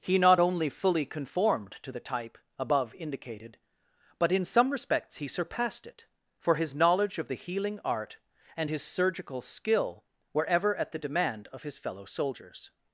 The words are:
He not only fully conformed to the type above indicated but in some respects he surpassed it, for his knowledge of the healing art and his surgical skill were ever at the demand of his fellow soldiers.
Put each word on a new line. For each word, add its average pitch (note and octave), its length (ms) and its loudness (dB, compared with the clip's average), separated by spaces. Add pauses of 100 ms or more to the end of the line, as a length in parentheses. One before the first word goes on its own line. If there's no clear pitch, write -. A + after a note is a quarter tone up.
He F#3 160 2
not F#3 240 8
only F3 300 2
fully E3+ 360 2
conformed C#3+ 680 -2 (100)
to C3 80 -10
the A#2+ 100 -8
type A#2+ 380 -8 (200)
above C3 380 0
indicated A#2 640 -10 (600)
but E3+ 120 4
in F#3+ 140 2
some B3+ 260 6
respects - 460 -2
he C#3+ 100 -4
surpassed - 580 -4
it, - 200 -18 (340)
for D#3+ 160 4
his D3 180 0
knowledge F3+ 460 2
of C3+ 80 -6
the B2+ 80 -4
healing G3 480 -6
art A2+ 340 -4 (380)
and D#3 160 -4
his D#3 140 -2
surgical F3+ 580 0
skill B2 640 -2 (280)
were D#3 140 0
ever F3+ 300 2
at D#3+ 140 -4
the D#3+ 80 -8
demand C#3 500 -4
of - 140 -14
his C#3+ 160 -6
fellow G2 260 -8
soldiers. B2+ 680 -6 (220)